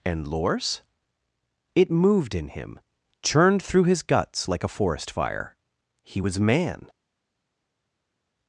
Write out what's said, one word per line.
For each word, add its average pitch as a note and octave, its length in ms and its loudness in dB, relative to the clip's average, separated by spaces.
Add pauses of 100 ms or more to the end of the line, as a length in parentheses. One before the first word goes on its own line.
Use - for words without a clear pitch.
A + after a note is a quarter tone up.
And D#2+ 220 -4
Lors? E2+ 540 -4 (920)
It F3+ 140 4
moved E3+ 460 2
in D#2 140 -6
him, A1 300 -14 (420)
churned F#3 420 4
through F#3 220 2
his F3 180 2
guts - 440 -2
like F2+ 160 -2
a G2 40 -4
forest F2+ 440 -2
fire. G#1 440 -6 (480)
He - 180 -6
was F#2 200 -2
man! A2+ 500 0 (1600)